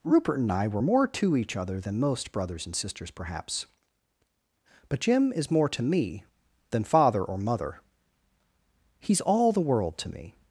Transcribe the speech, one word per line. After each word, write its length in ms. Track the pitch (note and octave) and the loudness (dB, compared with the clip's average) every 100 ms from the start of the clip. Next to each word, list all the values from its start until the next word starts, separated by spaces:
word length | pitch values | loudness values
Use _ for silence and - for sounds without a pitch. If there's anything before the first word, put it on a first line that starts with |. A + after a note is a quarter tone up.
Rupert 360 | - D#4+ D#4+ C3+ | 4 4 4 0
and 120 | A2+ | 0
I 160 | F#2 G#2 | 0 0
were 140 | G#2 | 0
more 260 | C#3+ B3+ | 2 2
to 320 | C4+ - G3 C#3 | 2 0 2 2
each 200 | G#2 G2+ | 0 -4
other 240 | F#2 F#2+ | -4 -4
than 180 | G2+ G#2 | -4 -2
most 320 | C#3+ B2+ - | -2 -2 -6
brothers 340 | G#2+ F2+ E2 - | -6 -4 -6 -8
and 80 | |
sisters, 360 | F#2 G2 - E2+ | -8 -8 -10 -14
perhaps. 560 | - E2+ F2 - - - _ _ _ _ _ _ _ _ _ _ _ _ | -10 -8 -8 -8 -10 -10 _ _ _ _ _ _ _ _ _ _ _ _
But 100 | C#3 | -2
Jim 320 | - B3+ C4+ | 2 2 2
is 180 | E3 C#3+ | 0 0
more 180 | D#3+ C#3+ | 2 2
to 120 | - | 0
me 400 | B2 F3+ G2+ E2 - _ _ _ _ | 0 0 -2 -8 -16 _ _ _ _
than 140 | A2+ | -4
father 380 | G#2 D#3+ D#3+ G#2 | 2 4 6 2
or 160 | - F#2+ | -4 -4
mother. 420 | G#2 A#2 C#2+ - _ _ _ _ _ _ _ _ _ _ _ _ | -2 -2 -4 -10 _ _ _ _ _ _ _ _ _ _ _ _
He's 240 | - G3 | -2 0
all 300 | - G#3+ A#3 | 2 2 4
the 80 | G3+ | 2
world 360 | D#3 A#2+ F2 - | 2 2 0 -4
to 100 | F2 | -10
me." 280 | - E2+ _ _ | -12 -16 _ _